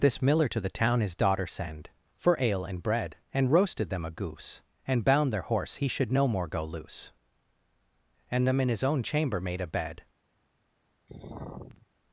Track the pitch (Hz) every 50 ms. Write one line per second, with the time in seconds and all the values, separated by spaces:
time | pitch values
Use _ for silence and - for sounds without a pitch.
0 | 143 139 - - 127 135 151 165 156 120 - 113 90 95 _ - 113 120 120 120
1 | 110 98 - - 113 98 95 95 92 - - - 87 76 78 78 78 - _ _
2 | _ _ _ _ - 180 175 - 131 113 101 92 92 - 95 90 - 110 110 120
3 | 95 82 - _ _ _ - 135 135 123 139 175 202 185 - - 107 82 98 87
4 | 82 82 82 - 101 80 - - - - - - _ _ _ _ _ - 131 123
5 | 101 135 135 147 151 139 110 98 - - 117 101 80 - - - 139 131 - -
6 | 131 104 123 135 139 127 110 95 87 78 - 85 80 80 82 80 - - - -
7 | - - _ _ _ _ _ _ _ _ _ _ _ _ _ _ _ _ _ _
8 | _ _ _ _ _ _ 123 123 127 127 131 135 131 127 117 - 131 131 156 139
9 | 113 - - 151 156 131 104 90 92 90 87 90 92 80 - 90 80 78 - -
10 | - _ _ _ _ _ _ _ _ _ _ _ _ _ _ _ _ _ _ _
11 | _ _ - - - - - - - - - - - - - - - _ _ _
12 | _ _